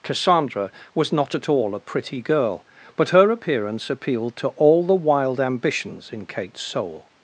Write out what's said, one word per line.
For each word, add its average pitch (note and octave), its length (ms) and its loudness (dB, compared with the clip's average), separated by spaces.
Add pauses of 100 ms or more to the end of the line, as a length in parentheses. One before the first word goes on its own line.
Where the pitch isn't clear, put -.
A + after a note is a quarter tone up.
Cassandra C3+ 680 0 (240)
was D#3+ 180 0
not D3 220 0
at D#3 160 -4
all A#2 260 0
a G2+ 40 -8
pretty B2+ 420 -8
girl, A#2 440 0 (300)
but D#3 140 2
her F#3+ 200 8
appearance A2+ 600 -4
appealed A#2+ 480 -4
to C3+ 120 -4
all D#3+ 360 4
the F#3 100 4
wild C#3 440 0
ambitions C3 720 -4
in G#2+ 140 -10
Kate's - 360 -10
soul. F2 480 -8 (140)